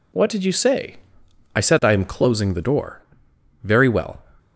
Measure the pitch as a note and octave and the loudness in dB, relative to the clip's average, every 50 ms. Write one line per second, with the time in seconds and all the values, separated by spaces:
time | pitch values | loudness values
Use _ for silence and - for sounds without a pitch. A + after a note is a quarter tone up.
0 | _ _ _ F3+ G3+ G#3+ - G3+ F#3 F#3+ F3 - - B3 C4+ - - - - - | _ _ _ -2 0 0 0 -2 -2 -2 -2 0 0 0 0 0 -6 -10 -18 -20
1 | _ _ _ - - _ _ _ _ _ _ A2 G#2 - E3 D#3 - G#2+ G#2+ G2 | _ _ _ -20 -20 _ _ _ _ _ _ -4 2 2 2 4 4 4 2 2
2 | F#2+ - - - B2+ B2+ A#2 G#2+ G#2 G2 F2+ F2 - A#2+ C#3 C3+ E2 E2 - - | 0 -4 -2 0 0 0 2 0 -2 -2 -2 -2 -2 -2 -2 -2 -4 -6 -14 -20
3 | _ _ _ _ _ _ _ _ _ _ _ _ - F#2+ G#2+ A#2 C3+ B2+ G#2+ F2 | _ _ _ _ _ _ _ _ _ _ _ _ -2 0 2 4 4 4 2 0
4 | D2 - - - - _ _ _ _ _ _ | -4 -4 -14 -16 -20 _ _ _ _ _ _